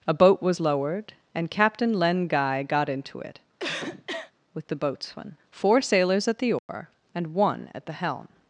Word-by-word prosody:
A 160 - +3
boat 185 +5 +7
was 180 0 +1
lowered, 155 +6 -1 0.2
and 165 0 -3
Captain 215 +1 +3
Len 175 0 +2
Guy 140 -4 +1
got 145 +1 0
into 135 0 -7
it, - - -13 1.1
with 160 - -10
the 160 - -4
boatswain, 150 - -6
four 220 +7 +4
sailors 195 -1 +3
at 230 -1 +1
the 245 -4 +1
oar, - - -7 0.2
and 170 -2 -6
one 205 +2 +1
at - - -13
the - - -9
helm. - - -5
175 Hz, 170 wpm, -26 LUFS, 150-205 Hz, 1.1 s, boat